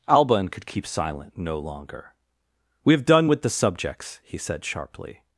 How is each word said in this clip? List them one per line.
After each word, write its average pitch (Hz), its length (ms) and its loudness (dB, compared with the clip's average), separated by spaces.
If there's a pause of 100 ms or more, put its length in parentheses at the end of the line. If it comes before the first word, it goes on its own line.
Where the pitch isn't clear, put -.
Alban 123 420 4
could - 160 -14
keep - 200 -8
silent 78 520 -6
no 82 220 -4
longer. 73 540 -12 (720)
"We 147 100 6
have 139 120 2
done 160 260 6
with 147 140 2
the 120 80 0
subjects," - 720 -4
he - 160 -14
said 78 260 -8
sharply. - 580 -12 (160)